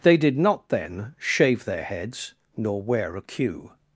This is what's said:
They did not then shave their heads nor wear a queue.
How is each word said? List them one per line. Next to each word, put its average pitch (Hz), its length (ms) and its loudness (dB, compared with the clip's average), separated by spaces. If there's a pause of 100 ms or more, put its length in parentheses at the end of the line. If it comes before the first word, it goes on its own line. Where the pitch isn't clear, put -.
They 170 140 8
did 147 200 2
not 180 320 0
then 98 480 -6
shave - 480 2
their 87 180 -4
heads - 500 -10 (240)
nor 101 240 -2
wear 101 340 -2
a 95 60 -8
queue. - 500 -6 (240)